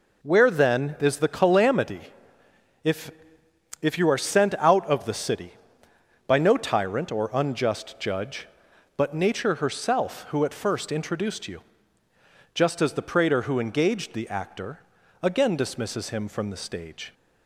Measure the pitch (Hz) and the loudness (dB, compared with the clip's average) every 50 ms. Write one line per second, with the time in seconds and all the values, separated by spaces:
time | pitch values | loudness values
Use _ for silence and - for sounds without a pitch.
0 | _ _ _ _ _ 139 170 208 240 254 185 147 143 127 120 127 139 143 151 - | _ _ _ _ _ 2 6 6 6 6 6 4 4 4 4 2 0 -4 -4 0
1 | 143 143 139 - 151 151 - - 190 180 180 196 214 262 262 170 113 - 101 85 | 0 0 2 2 -2 -2 2 2 4 6 6 6 4 4 2 0 -2 -2 -6 -12
2 | - - - - - - _ _ _ _ _ _ _ _ _ _ _ 156 156 - | -14 -20 -20 -20 -20 -20 _ _ _ _ _ _ _ _ _ _ _ -2 -2 -2
3 | - 135 - - - - - _ _ _ _ _ _ _ - _ - 156 - 170 | -8 -16 -18 -20 -20 -20 -20 _ _ _ _ _ _ _ -12 _ -2 -2 0 2
4 | 180 160 139 127 - - - 202 202 202 185 - 143 160 185 196 185 - 147 127 | 2 2 2 2 -2 2 4 4 4 4 2 2 6 6 6 6 4 0 -2 0
5 | - 113 104 - - - 117 - 87 87 - - _ _ _ _ - _ _ _ | 0 -6 -6 -4 -2 -4 -4 -4 -4 -16 -16 -20 _ _ _ _ -20 _ _ _
6 | _ _ _ _ _ - 131 143 156 190 247 269 - - 127 107 98 95 98 127 | _ _ _ _ _ 2 2 4 6 4 4 4 2 0 0 0 0 0 -4 -4
7 | 175 - 120 107 107 110 - 131 143 143 123 107 123 113 104 - - - - - | -4 -2 -2 -2 -2 0 0 0 0 0 -2 0 0 0 0 -2 -8 -16 -14 -8
8 | - 107 95 95 107 135 - - - - _ _ _ _ _ _ _ _ _ - | -4 -4 -4 -4 -6 -8 -10 -14 -16 -16 _ _ _ _ _ _ _ _ _ -2
9 | 143 - 156 156 180 208 233 - - 220 165 - 151 135 - - - - 247 254 | -2 0 0 0 0 0 0 0 -2 -2 -2 0 -2 -4 -4 -4 -2 0 0 0
10 | 143 - - - - - - 147 151 139 - - - 208 180 127 - - 147 151 | 0 -4 -6 -14 -12 -4 -2 0 0 0 -2 -4 -2 -2 -2 -2 -4 -6 -6 -6
11 | 156 - 175 156 196 220 - - - - 90 82 _ _ _ _ _ _ _ _ | -4 -4 -4 -4 -4 -4 -4 -8 -12 -12 -14 -14 _ _ _ _ _ _ _ _
12 | _ _ _ _ _ _ _ - _ _ _ - 170 170 - - 165 135 - - | _ _ _ _ _ _ _ -20 _ _ _ 0 0 0 2 0 -2 0 0 -4
13 | - - - 175 170 160 143 127 110 131 139 123 117 113 104 143 156 190 233 196 | -8 0 0 2 2 4 2 0 0 0 -2 -2 -2 -2 0 0 2 2 0 -2
14 | - - - 110 113 - 101 98 92 - - - 92 107 147 - _ _ _ _ | -8 -8 -8 -8 -6 -4 -6 -6 -6 -8 -10 -10 -10 -10 -12 -14 _ _ _ _
15 | _ _ _ _ - 185 180 262 277 240 175 139 127 - - - 117 101 - 117 | _ _ _ _ -4 -2 0 2 2 2 2 0 -2 -4 -2 -6 -6 -4 -4 -8
16 | 101 - 117 110 107 101 - - 104 104 95 90 - - - 90 82 82 78 - | -6 -6 -6 -6 -6 -4 -4 -4 -4 -4 -6 -10 -10 -10 -10 -10 -10 -12 -14 -16
17 | - - _ _ _ _ _ _ _ | -16 -16 _ _ _ _ _ _ _